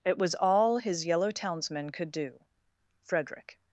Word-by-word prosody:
It 185 Hz, 0 st, +2 dB
was 185 Hz, -3 st, +1 dB
all 210 Hz, +5 st, +5 dB
his 190 Hz, -9 st, -2 dB
yellow 175 Hz, +4 st, +2 dB
townsmen 160 Hz, -7 st, -4 dB
could 165 Hz, +1 st, -6 dB
do 150 Hz, -5 st, -6 dB, 0.6 s
Frederick. -, -, -4 dB
175 Hz, 145 wpm, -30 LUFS, 160-195 Hz, 0.6 s, all